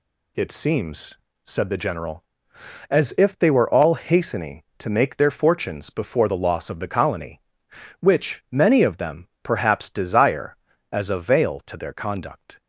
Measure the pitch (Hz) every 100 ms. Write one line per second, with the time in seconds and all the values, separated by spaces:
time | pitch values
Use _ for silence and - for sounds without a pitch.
0 | _ _ _ - 98 - 147 156 82 73
1 | - - _ _ - - 101 92 92 85
2 | 82 78 _ _ _ - - - - 147
3 | 143 - 196 - 165 135 117 123 156 165
4 | - 175 - 101 78 69 _ _ 117 104
5 | 131 - 113 - 156 170 - 76 - -
6 | 107 127 107 92 90 85 - 82 87 123
7 | 147 92 67 - _ _ _ - - -
8 | 180 175 - - _ 131 180 262 131 85
9 | 85 76 - _ - 110 113 104 - -
10 | 90 110 131 76 - - _ _ _ 104
11 | 98 95 87 143 113 69 - 85 76 -
12 | 107 101 80 - _ -